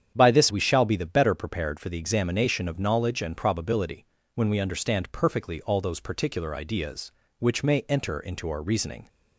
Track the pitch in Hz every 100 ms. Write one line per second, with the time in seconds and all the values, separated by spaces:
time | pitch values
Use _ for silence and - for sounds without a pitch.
0 | _ 110 123 127 143 101 - 135 110 101
1 | 82 139 123 92 - - 78 76 - 85
2 | 78 107 90 92 123 - 90 82 101 113
3 | 117 120 85 80 107 85 85 113 85 82
4 | _ _ _ - 107 104 95 87 - 101
5 | 85 - - 117 - 80 - 101 92 82
6 | - 90 151 - 80 71 76 110 76 64
7 | - _ _ _ 120 - 143 143 - 143
8 | - 76 - 90 85 76 78 110 - -
9 | - _ _